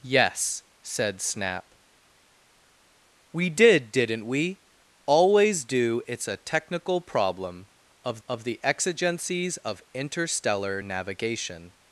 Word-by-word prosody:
"Yes," 135 Hz, 0 st, +2 dB, 0.2 s
said 100 Hz, -2 st, -3 dB
Snap. 95 Hz, -3 st, -3 dB, 1.6 s
"We 175 Hz, +2 st, -1 dB
did, 160 Hz, -, +7 dB
didn't 115 Hz, -3 st, 0 dB
we? 155 Hz, +10 st, -2 dB, 0.4 s
Always 185 Hz, +4 st, +6 dB
do 120 Hz, -1 st, 0 dB
it's 120 Hz, -1 st, -5 dB
a -, -, -4 dB
technical 170 Hz, +3 st, -2 dB
problem 95 Hz, -, -3 dB, 0.4 s
of 120 Hz, -3 st, -6 dB
of 125 Hz, -2 st, -7 dB
the 120 Hz, -2 st, -5 dB
exigencies 175 Hz, +3 st, 0 dB
of 105 Hz, -4 st, -8 dB
interstellar 125 Hz, -, -2 dB
navigation. 95 Hz, -2 st, -6 dB
125 Hz, 100 wpm, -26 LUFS, 100-170 Hz, 1.6 s, did